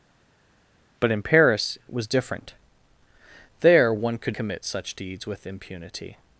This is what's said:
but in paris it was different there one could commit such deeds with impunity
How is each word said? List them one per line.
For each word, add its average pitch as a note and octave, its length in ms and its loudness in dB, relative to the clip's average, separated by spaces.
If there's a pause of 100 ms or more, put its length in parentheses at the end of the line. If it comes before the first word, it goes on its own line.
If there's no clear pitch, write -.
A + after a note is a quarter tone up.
(1000)
but A#2 100 2
in G#2+ 120 -2
paris D3 640 4
it - 80 -16
was A2+ 120 -4
different - 480 -4 (1040)
there C#3+ 340 6
one A2+ 240 -4
could - 160 -6
commit G#2 300 -6
such - 320 -8
deeds F#2+ 320 -12
with G2+ 180 -10
impunity F#2+ 720 -14 (220)